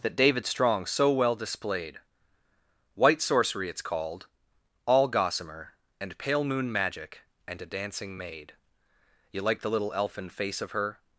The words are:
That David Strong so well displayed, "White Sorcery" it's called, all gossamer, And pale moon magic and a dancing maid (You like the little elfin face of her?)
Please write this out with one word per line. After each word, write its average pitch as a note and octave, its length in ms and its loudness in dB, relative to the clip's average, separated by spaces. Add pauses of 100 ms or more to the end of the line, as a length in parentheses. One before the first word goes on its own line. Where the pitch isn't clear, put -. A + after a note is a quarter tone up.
That - 140 -2
David C3 320 4
Strong A2 400 2
so C#3+ 240 4
well B2 240 4
displayed, F#2+ 640 -6 (960)
"White D3 260 6
Sorcery" A2 480 0
it's - 140 -10
called, D#2+ 420 -6 (640)
all C3+ 200 6
gossamer, F2 680 -2 (260)
And G2 180 -8
pale C#3+ 260 0
moon C3+ 280 -2
magic F#2 480 -4 (280)
and F2+ 140 -10
a F2 60 -10
dancing G2 500 -8
maid E2 380 -12 (760)
(You G2 120 -4
like A2 180 2
the A2 100 -4
little G#2 220 0
elfin G2+ 380 -4
face G2 320 -6
of G2+ 100 -8
her?) G#2 280 -4 (180)